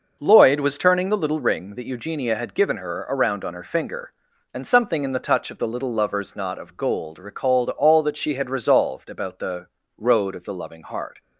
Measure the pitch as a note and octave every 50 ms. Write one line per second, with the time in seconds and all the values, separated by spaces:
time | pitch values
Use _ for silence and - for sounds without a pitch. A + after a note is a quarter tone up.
0 | _ _ _ _ C#3+ D#3+ A3 A3 D#3 C3+ C#3 D3 C#3 C#3+ C3+ - - F3+ F#3 F3+
1 | F#3 F#3+ G#3 G3+ D#3+ C#3+ D#3 D#3 B2 A#2 G2 D#2+ F2+ G2+ G2+ A#2+ A#2+ B2 C3 A#2+
2 | - D#3+ E3 D3+ B2+ A#2 A2 A2 A#2+ G2+ _ - G3 D3+ B2 F#2+ F#2 F2 E2+ F#2
3 | G2 - C3+ C3+ B2 A2 G#2 G2 F#2 F2+ F2 F2 F2+ - - E3 D3 A2+ - -
4 | - - _ _ _ _ _ _ _ _ - C3 C3+ - - B3 A#3 - F3 D3
5 | C#3+ C3+ C3 B2+ - - C#3 B2 - - A2 - B2 A2+ A2+ B2 C3+ B2+ A2+ A2
6 | G#2+ G2 - G2+ G2 - - G#2 G2 F#2 F#2 F2+ F2 F2 F2+ - C#3 C3 A2 F#2
7 | E2 D#2 D#2+ - F2+ G2+ _ - - C3 B2+ B2+ B2 A#2+ - - C#3 D#3 D#3+ D#3+
8 | D3 D3+ D3 - - D#3 C#3 C3 C3+ B2 C3 B2+ - D3 C3+ A#2 F#2 C#2+ C2 -
9 | - - G2+ - G2+ F#2 - _ G2+ F#2+ F2+ F2+ F#2 _ _ _ _ _ _ _
10 | G#2+ A#2+ A#2+ A2 G2+ G2 F2+ F2+ _ - G2 F2+ E2 D#2+ D#2+ E2 E2 - A#2 G2+
11 | C#2+ - - - _ _ _